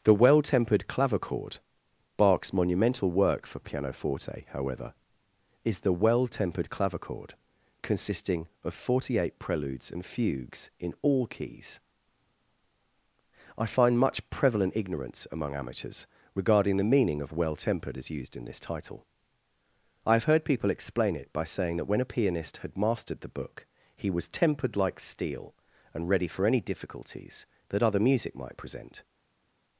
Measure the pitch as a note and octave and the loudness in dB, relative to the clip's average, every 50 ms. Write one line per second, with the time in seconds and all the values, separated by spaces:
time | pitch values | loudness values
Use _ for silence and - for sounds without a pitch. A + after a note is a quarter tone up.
0 | _ A2 G#2+ G2+ A#2+ B2+ D3 D3+ C#3+ - - B2 A#2+ - G#2+ F#2+ - - - - | _ 6 8 8 8 8 8 6 4 4 2 2 4 4 2 0 0 -2 0 0
1 | C#3 C3 A#2+ - - - - A1+ G1+ G1+ - - _ _ _ _ _ _ _ _ | 0 2 0 -2 -2 -4 -6 -6 -4 -8 -10 -12 _ _ _ _ _ _ _ _
2 | _ _ _ - G#2 G2 F#2 - - - - F#2+ F2 F2+ F2 F#2 A2 B2 C3 - | _ _ _ 6 6 6 6 4 2 -2 0 2 2 2 4 4 2 2 2 2
3 | G#2 F#2 F2 F#2+ G2 F2 D2+ - - - - - - - - D2 C#2 C#2 C2+ - | -2 2 4 4 4 4 2 0 -4 -10 -12 -12 -10 -6 -6 -4 -4 -4 -6 -4
4 | - D2+ C#2 C2+ - - - - C2+ - - C#2+ C2+ C2+ C2 B1 A#1+ A1+ - _ | -2 -2 -2 -2 -4 -8 -8 -10 -12 -8 -6 -4 -4 -4 -4 -6 -8 -12 -12 _
5 | _ _ _ _ _ _ _ _ _ _ _ _ _ A2+ F#2+ - - F#2+ F2+ E2+ | _ _ _ _ _ _ _ _ _ _ _ _ _ -2 -2 2 2 2 2 4
6 | G2+ A2 A#2+ B2 B2+ A#2+ - - G#2 F2+ - F#2 E2+ - - - G2 G2 F#2 E2 | 4 4 4 4 2 0 0 -2 -2 -2 0 -4 -4 -4 -2 -2 0 0 0 -4
7 | - - B1+ G#1 G1+ - - _ _ _ _ _ _ _ _ _ - - G#2+ F#2+ | -6 -8 -8 -8 -10 -14 -18 _ _ _ _ _ _ _ _ _ -2 -2 0 2
8 | - - G2+ - - - F2+ E2 E2 - _ _ - E2+ - - - - B2 C3 | 2 0 0 -2 0 0 -2 -2 -2 -8 _ _ -8 -8 -8 -4 -2 0 0 0
9 | - - B2 G2+ F2 D#2 _ _ - - F2 D#2 C#2+ C#2 C2+ B1+ - - - F2 | 0 0 0 0 0 0 _ _ -4 -2 -2 -2 -2 -4 -6 -6 -8 -8 -6 -8
10 | F2+ - - - A#2 G2 D2 C2 B1+ A#1+ - - - - _ _ F2 F2 - _ | -8 -6 -4 -2 0 0 0 -2 -6 -6 -6 -6 -6 -6 _ _ -8 -8 -6 _
11 | - D3 C#3 C3 B2 - - - D2 A#1 A1+ G#1+ - - - - _ _ _ _ | 0 2 2 2 0 -2 -6 -10 -10 -10 -10 -12 -10 -10 -10 -10 _ _ _ _
12 | _ _ _ _ _ _ _ _ _ _ _ _ _ _ _ _ _ _ _ _ | _ _ _ _ _ _ _ _ _ _ _ _ _ _ _ _ _ _ _ _
13 | _ _ _ _ _ _ _ _ - - - - B2+ A2+ - - B2 B2 A#2+ A#2+ | _ _ _ _ _ _ _ _ -20 -20 -6 -4 -4 0 4 4 6 6 6 4
14 | C3 - - - - _ - - - C3 A#2 G#2+ G2 F#2 - A2+ G2 F#2 F2+ D2 | 4 2 2 -4 -8 _ -4 2 2 2 4 4 2 2 0 -2 -2 -2 -4 -6
15 | C2 A#1 - - - - - D#2+ D#2 C#2+ C#2+ C#2+ C2 A#1+ - - - - - - | -6 -6 -6 -6 -6 -4 -4 -4 -4 -4 -4 -4 -6 -6 -8 -10 -10 -6 -6 -6
16 | - _ _ _ _ _ _ F#2+ F#2 A2+ G#2+ G#2 F#2+ G2 F#2+ G2 G2 A2 C3 C#3+ | -8 _ _ _ _ _ _ -2 2 4 4 4 4 4 2 2 4 4 4 4
17 | A#2+ F2 D2+ D2 C#2+ - D#2+ D#2+ E2+ D#2+ D#2 - - A2 G2 E2+ - C#2+ B1+ C2 | 4 2 0 -2 -4 -4 -2 -2 0 0 0 -2 -2 -2 -2 -2 -4 -8 -8 -8
18 | C2 - D#2 C#2+ B1+ - - B1 A#1 A1+ A#1+ - - - E2+ D#2 - - - G1+ | -8 -6 -6 -8 -8 -8 -10 -10 -10 -8 -8 -8 -6 -6 -6 -6 -6 -10 -14 -14
19 | _ _ _ _ _ _ _ _ _ _ _ _ _ _ _ _ _ _ _ _ | _ _ _ _ _ _ _ _ _ _ _ _ _ _ _ _ _ _ _ _
20 | _ - A2+ A2+ - D#3 D#3 D#3+ D#3+ - C#3 A2+ - G2+ F2 - - - - - | _ 2 2 4 4 4 2 2 2 0 -2 0 2 0 0 0 -4 -2 0 0
21 | A2 G2+ E2+ D2 C2+ _ _ D#2 D#2+ D#2+ - - F#2 E2+ E2+ E2+ D2 C#2+ G#2 A2+ | 0 0 0 -2 -6 _ _ -4 -2 -2 -2 -2 0 -2 -2 -2 0 0 0 0
22 | B2+ - - B2 A2 F#2+ F2 E2 D#2+ - - - - D2+ _ F#2+ G#2 A2 A#2 A#2 | 0 -2 -2 0 0 0 0 -2 -4 -6 -8 -8 -10 -8 _ 0 0 0 0 -2
23 | - - D#2+ - - B1 _ C#2+ C2 - _ - - _ _ _ _ _ _ - | -4 -6 -8 -8 -8 -10 _ -8 -8 -8 _ -18 -20 _ _ _ _ _ _ -4
24 | - G2 F2+ F2 - - - - F3 D#3 D3 C#3+ - A#2 - G2+ F#2+ F#2 - - | -4 -2 -2 -2 -2 -2 0 2 2 2 2 0 -2 -2 0 0 0 0 0 -4
25 | - - - - F#2 D#2+ C#2 A#1 G1+ - _ _ _ _ _ _ _ _ _ E2 | -6 -6 -4 -4 -4 -4 -4 -6 -10 -14 _ _ _ _ _ _ _ _ _ -4
26 | E2+ F2 G2 F2 F2 E2 - - F#2+ G#2+ C3 A#2+ - - F#2 - - - - B1 | 0 2 2 2 2 -2 -2 0 2 2 2 2 0 -2 -6 -6 -6 -12 -12 -10
27 | A1 - - - G1+ G1+ - - - _ _ _ _ _ - G#2 A#2 A2+ G2+ G2+ | -10 -10 -10 -10 -10 -8 -8 -8 -8 _ _ _ _ _ 0 2 2 4 4 4
28 | G#2+ C3 C#3 A#2+ - - _ C2+ B1+ B1 - - - - - A#1 A1 - - - | 4 4 4 2 0 -4 _ -8 -10 -10 -10 -12 -12 -10 -10 -10 -12 -14 -18 -20
29 | - _ _ _ _ _ _ _ _ _ _ _ _ _ _ | -20 _ _ _ _ _ _ _ _ _ _ _ _ _ _